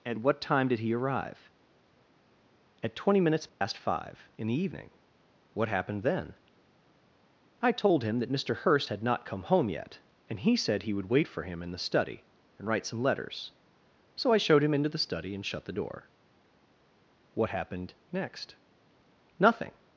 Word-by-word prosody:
"At 115 -2 -4
what 145 +5 +2
time 140 -4 +3
did 125 -3 +1
he 115 0 -1
arrive?" 130 +1 -3 1.3
"At - - -5
twenty 200 -1 +4
minutes 160 -2 +3
past - - -4
five - - -5
in 110 - -6
the 120 +8 0
evening." 195 - -5 0.6
"What 110 +2 0
happened 100 +1 -2
then?" - - -1 1.3
"I 245 +1 +6
told 180 - +3
him 110 +2 0
that 120 +1 -2
Mister 135 -3 0
Hurst 145 +4 +3
had 105 +1 -6
not 120 0 0
come 95 - -7
home 185 0 +4
yet, - - -8 0.3
and - - -7
he 230 +2 +4
said 110 - +1
he 110 - -3
would 100 -2 -4
wait 140 +7 +5
for - - -7
him 90 -2 -9
in 85 0 -9
the - - -8
study 90 - -1 0.3
and 100 - -12
write 110 -3 0
some 115 +1 -4
letters; 135 - -1 0.6
so 255 - +2
I 225 - +8
showed 155 -7 +6
him 150 0 +3
into 145 +1 +2
the 155 0 +1
study 100 - -5
and 100 0 -8
shut - - -5
the - - -6
door." - - -7 1.2
"What - - +1
happened 90 0 -6 0.2
next?" - - -6 0.9
"Nothing. - - +5
125 Hz, 175 wpm, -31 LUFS, 105-150 Hz, 1.3 s, I